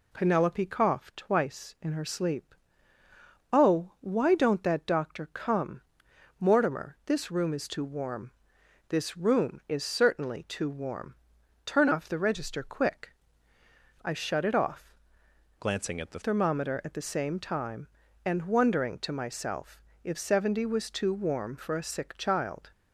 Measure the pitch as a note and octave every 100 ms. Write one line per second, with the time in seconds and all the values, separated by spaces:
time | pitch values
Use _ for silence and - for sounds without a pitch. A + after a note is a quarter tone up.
0 | _ - F3+ E3+ E3+ - F#3 - A3 C#3+
1 | - - - F#3+ C#3 - - - D#3+ D#3
2 | D#3 - F3+ C#3 _ _ _ _ _ _
3 | _ - - _ _ C4 C4 E3+ F3 _
4 | F#3+ G3+ C#4+ F4+ B3 G3 F3+ D#3+ - E3
5 | D#3 - D3+ - - G#3 D3 C3+ _ _
6 | _ _ _ _ F#3 A3+ A3 C3 - -
7 | - C#4+ - F3 E3+ D3 - - C#3 C#3+
8 | C3 A#2 B2 _ _ _ _ _ _ D#3+
9 | - E3+ F#3 B3+ D3 - - D3 - -
10 | A#3+ - C3+ B2 - - D3+ C#3 C3+ A2+
11 | - - _ _ _ _ - C#4+ C#4+ D#3+
12 | - D#3+ G3+ F#3+ - C#3+ - - C4+ -
13 | - _ _ _ _ _ _ _ _ _
14 | - D#3 - D#3 F#3 A3 B2+ - - _
15 | _ _ _ _ _ _ G#2+ G2 - E2+
16 | E2 - - G#3 F3+ D3 C#3 C3 D#3+ -
17 | - D#3+ C#3+ F3+ - D#3+ A#2 A2+ D3 _
18 | _ _ F#3 F3 E3+ A3+ B3 F3 B2 -
19 | - C#3+ A#2+ - A#2+ E2+ - - - _
20 | - D#3+ - G3 G#3 G#3+ A3+ A3 - -
21 | G3 G3 F#3 C3+ G#2+ C3+ - D#3+ D#3+ -
22 | - - - F#3 A2+ - - _ _